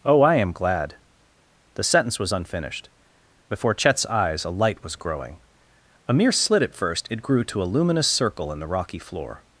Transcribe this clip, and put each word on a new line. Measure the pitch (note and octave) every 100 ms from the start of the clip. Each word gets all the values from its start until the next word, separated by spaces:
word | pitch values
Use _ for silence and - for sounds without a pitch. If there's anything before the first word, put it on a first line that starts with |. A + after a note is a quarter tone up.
Oh, | C#3 D3
I | C#3+ D#3+
am | F#2+
glad" | - F2+ F2+ D2 - _ _ _ _ _ _ _
The | -
sentence | G#2+ E3+ A#2 -
was | F#2+
unfinished. | F#2+ F2 F2+ C#2 - - _ _ _ _ _ _
Before | A2 A#2+
Chet's | G#2+ C#3+ C3 -
eyes | A2 F2+ D#2+
a | D#2+
light | F2+ A2 G2+
was | F#2+
growing. | - E2+ D2+ B1 E2 _ _ _ _ _ _ -
A |
mere | C3 B3
slit | - - G#3+
at | B2+
first, | - F2 E2+ -
it | A2+
grew | - B2+
to | A#2+ G#2
a | F2+
luminous | A#2+ F3 E3 D3
circle | - A#2 - D2+
in | D2
the | D#2
rocky | F#2 F2 F2
floor. | - F2+ B1+ A1 _ _